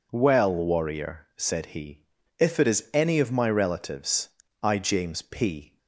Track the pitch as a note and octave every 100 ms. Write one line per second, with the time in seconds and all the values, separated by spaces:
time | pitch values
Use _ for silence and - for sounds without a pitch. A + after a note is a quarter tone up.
0 | _ A#2 C#3 C3 G2+ F2 E2+ E2+ D#2+ D2+
1 | D2+ D#2 _ - - E2 - E2 D2 D2
2 | _ _ _ _ E3 E3+ B2+ G#2+ - D3
3 | E3 D#3+ B2 B2+ A2+ G#2 F#2+ E2+ - C#2
4 | - - - _ _ _ G#2 G#2 F#2+ F#2+
5 | F2 D#2+ - - A2 D2+ D2 _